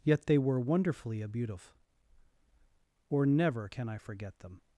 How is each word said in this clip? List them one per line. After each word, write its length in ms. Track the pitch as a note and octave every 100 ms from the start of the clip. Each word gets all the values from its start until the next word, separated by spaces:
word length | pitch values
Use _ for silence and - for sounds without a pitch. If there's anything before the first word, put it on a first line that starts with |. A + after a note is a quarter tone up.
Yet 220 | D3 D3
they 120 | - D3
were 220 | C3+ B2+
wonderfully 640 | B2 F3 F3+ C#3 A#2+ A2 G#2+
beautiful, 480 | A#2 A#2 F#2 - _ _ _ _ - _ _ _ _ _ _ _ _ _
or 160 | C#3+
never 440 | C#3 D3 E3+ A#2 G2+
can 220 | - A#2+
I 80 | G#2+
forget 420 | - G2+ G2+ -
them!" 220 | F#2 F#2 _